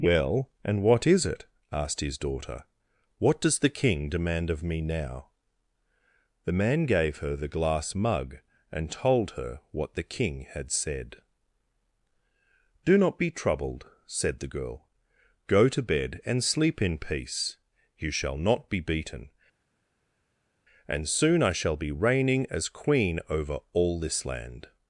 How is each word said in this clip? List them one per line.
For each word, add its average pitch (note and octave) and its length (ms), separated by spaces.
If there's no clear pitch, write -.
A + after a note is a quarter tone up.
"Well, E2+ 480
and G2+ 180
what A#2 240
is F3 220
it?" - 180
asked D2 280
his C#2 180
daughter. C2+ 460
"What D3+ 200
does D#3+ 200
the - 100
King D2+ 400
demand E2+ 400
of D#2+ 140
me E2 180
now?" D2+ 480
The E2 60
man A#2+ 360
gave D#2+ 300
her C#2+ 180
the C#2+ 120
glass D#2 480
mug F2 440
and D#2 180
told B2 420
her B1 280
what D2+ 240
the F2 80
King C#2 480
had C2+ 200
said. C2 460
"Do F#3 120
not F#3 200
be C3+ 120
troubled," C2+ 580
said C#2+ 340
the C#2 80
girl. C2 400
"Go G#2 200
to C3+ 140
bed C#2+ 420
and A#2+ 200
sleep D#3 380
in E2+ 160
peace. - 600
You D#2 120
shall C#2 280
not G#2+ 320
be G2 100
beaten, D#2 520
and D2+ 220
soon D#3+ 340
I F#2+ 120
shall D#2 240
be D2+ 140
reigning C3 580
as - 180
Queen G2+ 640
over D2 300
all F2 280
this - 260
land." A#1+ 420